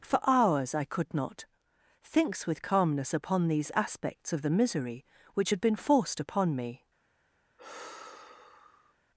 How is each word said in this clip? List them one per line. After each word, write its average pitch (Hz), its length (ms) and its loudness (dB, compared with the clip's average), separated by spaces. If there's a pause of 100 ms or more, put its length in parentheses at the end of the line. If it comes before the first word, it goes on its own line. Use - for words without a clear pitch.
for - 220 0
hours 190 480 4
I 151 80 0
could - 300 -4
not 135 320 -4 (580)
thinks 294 440 0
with 165 140 -2
calmness 156 520 2
upon 175 340 0
these 151 240 0
aspects - 640 -4
of 151 80 -4
the 143 80 -2
misery 147 560 0 (280)
which 196 180 0
had 202 120 0
been 220 140 2
forced - 440 2
upon 170 360 0
me. 123 300 -8 (2250)